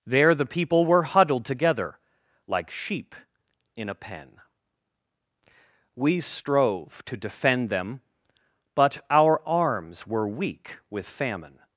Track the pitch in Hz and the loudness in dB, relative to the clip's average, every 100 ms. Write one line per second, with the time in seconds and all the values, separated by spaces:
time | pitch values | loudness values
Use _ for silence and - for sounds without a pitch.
0 | - 131 151 156 139 175 170 170 170 175 | 0 4 4 4 0 -2 0 2 4 2
1 | 151 190 160 131 - 127 165 113 82 - | 4 2 4 2 -2 0 0 0 -4 -10
2 | _ _ _ _ - 92 82 - - 175 | _ _ _ _ -4 -4 -4 -14 -8 -8
3 | - - _ _ _ _ _ - 104 98 | -8 -20 _ _ _ _ _ -12 -10 -10
4 | - 85 67 50 _ _ _ _ _ _ | -12 -16 -16 _ _ _ _ _ _ _
5 | _ _ _ _ _ _ _ _ _ - | _ _ _ _ _ _ _ _ _ -2
6 | 143 175 - - - 139 123 95 73 - | 0 0 -4 -10 0 2 2 0 -8 -20
7 | - 110 104 - 135 127 113 98 92 131 | -14 -10 -10 -2 0 0 -2 -4 -4 -10
8 | _ _ _ _ _ _ _ - 139 - | _ _ _ _ _ _ _ 2 2 0
9 | _ 151 156 156 - 170 160 110 82 87 | _ 4 6 4 0 0 0 -2 -6 -16
10 | - 110 107 113 185 73 - - _ 104 | -4 -2 -2 -2 -6 -8 -18 -20 _ -10
11 | 90 - 135 95 76 67 _ | -10 -6 -4 -4 -10 _ _